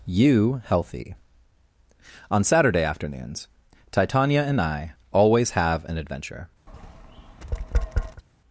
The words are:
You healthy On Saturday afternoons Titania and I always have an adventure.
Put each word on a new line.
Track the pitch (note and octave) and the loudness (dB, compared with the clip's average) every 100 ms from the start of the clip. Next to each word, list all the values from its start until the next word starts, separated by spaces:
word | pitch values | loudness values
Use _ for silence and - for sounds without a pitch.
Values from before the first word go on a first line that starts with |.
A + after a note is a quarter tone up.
You | - F2+ C#3+ A#2+ A2 C3+ | -2 4 6 6 2 -2
healthy | - F#2 - B1+ - F#2 _ _ _ _ _ _ _ _ - - - | -2 -2 -2 -12 -14 -18 _ _ _ _ _ _ _ _ -20 -20 -4
On | G#2 | -2
Saturday | G2+ E3 C#3 F2 | 2 4 4 2
afternoons | D#2 D#2 D#2 C2+ B1 D2+ - _ _ _ _ | 0 -4 -8 -10 -12 -14 -16 _ _ _ _
Titania | - F#2+ C3+ C#3 C#3+ | -2 0 0 2 0
and | C#3+ C#3 | 0 -2
I | D#2+ D2+ D#2 - _ | -2 -4 -10 -16 _
always | F#2+ G#2+ A#2 A#2 | 4 6 4 2
have | - E2+ E2 | 0 0 -2
an | - E2 | -4 -8
adventure. | D2 C#2 - - - _ - - - - - - - - - - - - - - - - _ _ _ | -8 -12 -12 -14 -16 _ -20 -20 -20 -20 -20 -20 -20 -20 -8 -8 -2 -2 0 -6 -6 -16 _ _ _